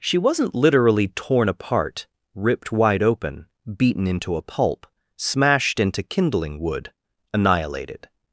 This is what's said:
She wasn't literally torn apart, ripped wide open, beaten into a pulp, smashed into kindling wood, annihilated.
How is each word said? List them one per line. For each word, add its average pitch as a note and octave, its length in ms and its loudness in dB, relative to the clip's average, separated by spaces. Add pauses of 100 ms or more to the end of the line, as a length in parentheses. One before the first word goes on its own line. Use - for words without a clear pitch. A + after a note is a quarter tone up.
She - 140 0
wasn't B3 380 0
literally A#2 540 4
torn B2 380 0
apart, F#2 600 -4 (260)
ripped G#2+ 380 -2
wide G#2+ 320 2
open, D#2 420 -2 (320)
beaten G#2+ 300 0
into F2+ 280 -2
a D#2 60 -4
pulp, - 460 -4 (300)
smashed C#3 640 0
into G2 240 -2
kindling E2 560 -2
wood, C#2+ 320 -6 (420)
annihilated. E2 720 -2 (260)